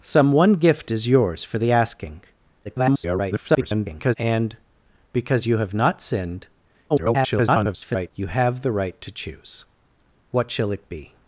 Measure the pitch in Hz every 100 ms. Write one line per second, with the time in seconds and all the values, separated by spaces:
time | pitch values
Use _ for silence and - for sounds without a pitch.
0 | - 156 143 143 185 190 165 151 - 113
1 | 117 131 98 85 - 110 117 120 110 -
2 | 76 80 _ _ _ _ 104 127 131 139
3 | - 92 98 98 - 151 - 107 98 78
4 | 131 113 117 113 113 - _ _ _ _
5 | _ 123 117 127 117 113 101 107 123 -
6 | - 110 90 90 - _ _ _ _ 151
7 | - 127 131 107 113 127 101 92 - 101
8 | 87 - 92 113 123 127 131 104 95 -
9 | - - - - - - - _ _ _
10 | _ _ _ 123 123 - 107 98 _ 82
11 | 71 _